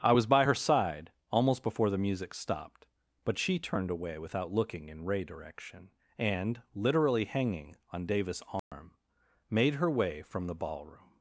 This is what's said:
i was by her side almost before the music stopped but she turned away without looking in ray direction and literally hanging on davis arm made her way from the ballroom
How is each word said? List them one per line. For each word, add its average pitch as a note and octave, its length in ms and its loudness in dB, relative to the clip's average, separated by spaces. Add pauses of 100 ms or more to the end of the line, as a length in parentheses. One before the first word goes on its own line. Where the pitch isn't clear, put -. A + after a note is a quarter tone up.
i A#2 100 6
was A#2+ 140 8
by C3+ 200 6
her C#3 100 4
side F#2+ 580 0 (200)
almost B2 320 4
before G#2+ 260 2
the G2 80 2
music F#2+ 380 0
stopped - 520 -8 (380)
but - 140 -2
she F#3 200 0
turned F#2+ 300 -2
away E2+ 300 -4
without F2 340 -6
looking E2+ 380 -2
in D#2+ 140 -12
ray F#2+ 200 0
direction D#2 640 -16 (300)
and G#2 420 -2 (140)
literally B2 500 2
hanging F2+ 520 -2 (160)
on F2 120 -6
davis F#2+ 380 -2 (100)
arm D#2+ 440 -10 (520)
made B2+ 260 4
her E3 160 0
way F2+ 300 0
from F2+ 280 -6
the E2+ 60 -4
ballroom D#2 680 -8